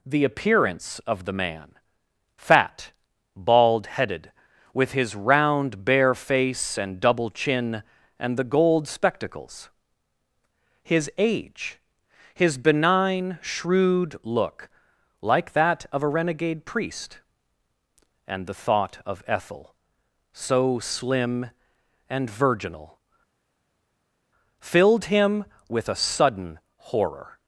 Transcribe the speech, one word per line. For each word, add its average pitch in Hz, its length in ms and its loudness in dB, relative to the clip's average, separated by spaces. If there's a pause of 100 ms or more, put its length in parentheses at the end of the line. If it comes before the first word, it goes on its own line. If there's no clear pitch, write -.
The 143 180 0
appearance 135 800 0
of 95 200 -4
the 95 80 -4
man, 82 400 -6 (640)
fat, - 560 2 (440)
bald 113 500 4
headed, 98 460 -6 (420)
with 131 200 0
his 123 220 -2
round 135 680 0
bare 131 300 4
face 131 600 -2
and 95 240 -6
double 120 300 2
chin 117 540 -4 (340)
and 123 180 -4
the 127 80 -2
gold 156 440 2
spectacles, - 840 -6 (1120)
his 160 380 0
age, - 600 -4 (540)
his 165 240 2
benign, 185 840 2
shrewd 180 840 0
look, 110 460 -2 (520)
like 131 320 0
that 165 380 2
of 139 100 -2
a 147 60 0
renegade 160 580 -4
priest, - 540 -8 (1040)
and 95 220 -8
the 92 80 -10
thought 104 500 0
of 98 220 -8
Ethel, - 480 -6 (580)
so 127 460 0
slim 123 720 -4 (580)
and 131 180 -4
virginal, 101 680 -2 (1600)
filled 196 460 4
him 202 400 0 (220)
with 113 220 -4
a 101 60 -2
sudden 95 640 0 (180)
horror. 85 580 -4 (120)